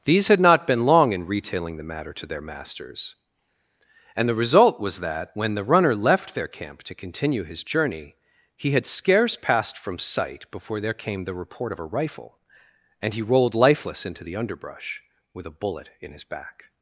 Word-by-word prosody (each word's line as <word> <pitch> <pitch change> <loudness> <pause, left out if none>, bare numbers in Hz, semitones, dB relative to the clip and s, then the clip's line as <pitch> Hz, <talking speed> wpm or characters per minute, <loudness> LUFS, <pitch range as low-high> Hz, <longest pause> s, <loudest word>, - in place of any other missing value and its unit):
These 190 +8 +5
had 210 -2 +8
not 170 -3 +7
been 125 -2 +1
long 155 -7 +7
in 90 -3 -6
retailing 90 -5 -5
the 75 - -12
matter 80 -1 -10
to - - -11
their - - -8
masters, 75 0 -9 1.0
and 115 +1 +1
the 115 - +1
result 150 - +6
was 100 -2 -1
that 80 -1 -6
when 105 0 -2
the 100 -1 -4
runner 170 +1 +5
left 105 - +1
their - - -4
camp - - -15
to - - -11
continue 110 - -3
his 85 0 -7
journey 100 - -3 0.4
he 145 -1 -3
had 130 - +2
scarce 215 +4 +3
passed - - 0
from - - -9
sight - - -2
before 110 -1 -8
there 110 +1 -3
came 105 -5 -8
the 95 - -7
report 90 -1 -9
of - - -8
a 85 - -9
rifle 145 - -7 0.6
and 105 +1 -4
he 115 - -4
rolled 125 +1 +3
lifeless 130 +6 +3
into 90 -3 -10
the 85 +3 -10
underbrush 115 0 -9 0.3
with - - -14
a 80 - -12
bullet 75 - -8
in - - -15
his - - -13
back. - - -14
110 Hz, 195 wpm, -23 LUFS, 90-145 Hz, 1.0 s, had